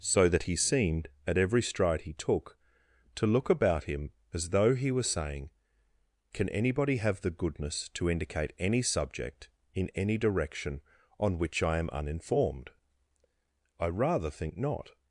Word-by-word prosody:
So 95 -2 +7
that 90 -2 +2
he 90 - -2
seemed, 80 - +3 0.2
at 85 - +1
every 95 +6 +5
stride 85 -7 +1
he 80 - -11
took, - - -2 0.6
to 110 - +1
look 125 +5 +4
about - - +3
him 75 +1 -6 0.2
as 85 0 -3
though 105 +7 +5
he 135 +1 0
were 130 -1 +1
saying, 75 -6 -2 0.8
"Can - - -1
anybody 130 +6 +2
have 105 -4 0
the 95 - 0
goodness 80 -4 -4
to 85 - -2
indicate 85 -1 -2
any 110 +8 +2
subject, 120 - -2 0.2
in 95 -1 -2
any 105 +3 0
direction, 95 - -1 0.4
on 105 -4 +1
which 85 -1 -1
I 80 -1 +2
am 80 0 -1
uninformed? 75 -2 -2 1.1
I 85 - 0
rather 85 - +1
think 80 0 -8
not." - - -4
90 Hz, 155 wpm, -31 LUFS, 80-110 Hz, 1.1 s, So